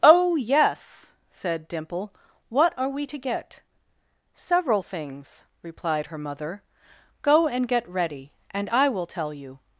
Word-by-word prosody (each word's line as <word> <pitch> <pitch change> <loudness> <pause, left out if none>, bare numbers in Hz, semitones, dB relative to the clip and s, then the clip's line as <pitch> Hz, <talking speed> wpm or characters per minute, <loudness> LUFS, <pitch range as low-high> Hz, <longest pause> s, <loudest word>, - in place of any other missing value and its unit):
"Oh, 350 +3 +9
yes," 285 +1 +1 0.2
said 165 -3 -4
Dimple. 175 +5 -6 0.4
"What 305 +8 +4
are 260 +1 0
we 280 +1 -4
to 290 +1 -8
get?" 255 -2 -5 0.7
"Several 310 - +1
things," 145 -7 -10 0.2
replied 160 -2 -3
her 155 -1 -10
mother. 150 +6 -7 0.6
"Go 310 +2 +6
and 250 -2 -1
get 240 -6 0
ready 155 -6 -4 0.2
and 200 +1 -4
I 265 +5 +5
will 190 -10 -2
tell 160 -4 -5
you." 135 -2 -13
195 Hz, 140 wpm, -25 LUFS, -, 0.7 s, Oh